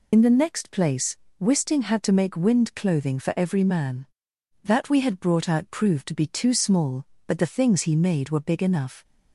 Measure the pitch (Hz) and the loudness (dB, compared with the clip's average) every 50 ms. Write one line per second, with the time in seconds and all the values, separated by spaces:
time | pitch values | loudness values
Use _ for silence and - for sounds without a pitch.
0 | _ _ 214 220 226 240 240 254 302 339 - - - - - - 180 147 131 127 | _ _ 4 4 6 6 4 4 2 0 -2 -10 -14 -8 -2 0 0 0 0 -2
1 | - - - _ - - _ _ 180 214 277 - - - 320 285 220 202 226 214 | -4 -8 -8 _ -20 -20 _ _ 0 0 0 0 0 -2 -2 -2 0 0 -2 -2
2 | - - 190 190 190 190 - 165 165 214 240 247 233 - _ - - 196 170 151 | 2 2 2 2 2 0 -2 0 0 2 2 2 2 0 _ -4 -2 0 0 0
3 | 139 135 131 135 - - - - 180 170 - 196 190 190 190 165 143 131 127 127 | 0 -2 -4 -4 -4 -4 -2 -2 -2 -2 0 0 0 0 0 -2 -2 -4 -6 -8
4 | 135 _ _ _ _ _ _ _ _ _ _ _ _ - 214 269 - - 285 277 | -12 _ _ _ _ _ _ _ _ _ _ _ _ 0 0 0 0 0 0 0
5 | 254 262 190 - - 180 170 165 - - 160 156 - _ - - 214 208 170 135 | 0 0 -4 -2 0 0 0 0 0 0 -2 -2 -4 _ -6 -2 0 0 0 0
6 | - - 165 - 156 - - - - 247 247 - - - 196 175 156 135 127 127 | -4 -8 -4 -4 -4 -4 -4 -2 0 0 0 0 0 0 0 0 0 -2 -4 -8
7 | - _ - - _ - 175 170 180 - - - 262 254 196 - - 160 156 156 | -12 _ -20 -20 _ -4 -2 -2 -2 -2 0 0 2 2 2 2 2 0 2 2
8 | 170 185 170 143 135 131 156 151 147 - 170 - 190 190 185 151 131 131 - - | 2 2 0 -2 -2 -2 -2 -4 -2 -2 -2 0 0 0 0 0 -2 -6 -10 -16
9 | _ _ _ _ _ _ | _ _ _ _ _ _